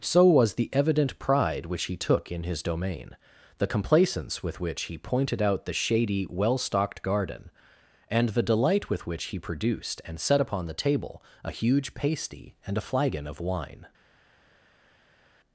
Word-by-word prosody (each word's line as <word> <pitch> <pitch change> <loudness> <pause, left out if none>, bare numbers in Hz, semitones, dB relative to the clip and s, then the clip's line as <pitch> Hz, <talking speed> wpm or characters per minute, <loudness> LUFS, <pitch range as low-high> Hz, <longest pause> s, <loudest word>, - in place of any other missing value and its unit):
So 180 +1 +7
was 125 - +7
the 120 - -1
evident 140 0 +2
pride 135 -10 +1
which 90 0 -3
he 90 - -3
took 85 - 0
in 85 -1 -5
his 85 -2 -4
domain, 85 +2 -4 0.4
the - - +2
complacence 155 - +2
with - - -6
which - - -3
he 85 - -7
pointed 125 - -1
out 100 -2 +1
the - - -4
shady, 105 -4 +1
well 105 +8 +1
stocked 100 -6 -1
garden, 100 0 -3 0.6
and 115 +2 +3
the 115 +2 +1
delight 125 - +2
with - - -3
which 85 -1 -5
he - - -6
produced - - -3
and 80 0 -10
set 140 0 +4
upon 100 -10 -2
the 80 - -7
table 140 - -1 0.2
a - - -5
huge 130 +3 +1
pasty 150 +1 -4
and 100 +2 -3
a - - 0
flagon 130 - -1
of 75 - -10
wine. 90 -5 -5
110 Hz, 165 wpm, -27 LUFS, 90-135 Hz, 0.6 s, So